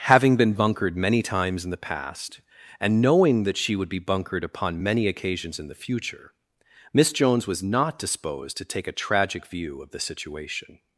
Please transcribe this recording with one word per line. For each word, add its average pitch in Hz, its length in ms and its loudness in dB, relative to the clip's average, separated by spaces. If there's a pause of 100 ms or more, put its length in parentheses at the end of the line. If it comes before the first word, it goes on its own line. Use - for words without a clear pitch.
Having 131 320 8
been 113 160 4
bunkered 101 440 0
many 101 240 2
times 92 420 -2
in 90 60 -6
the 90 80 -4
past, - 640 -10 (380)
and 107 220 2
knowing 139 420 4
that 98 120 0
she - 200 -2
would 95 120 -2
be 92 120 -4
bunkered 92 440 -2
upon 87 400 -4
many 107 260 0
occasions 90 520 -4
in 76 80 -10
the 69 80 -14
future, - 560 -8 (640)
Miss - 180 6
Jones 127 360 2
was 90 140 -4
not 123 380 0
disposed 69 580 -6
to - 80 -10
take - 220 -6
a 78 60 -8
tragic 98 520 0
view 76 360 -8
of 67 100 -16
the - 80 -12
situation. - 800 -10 (180)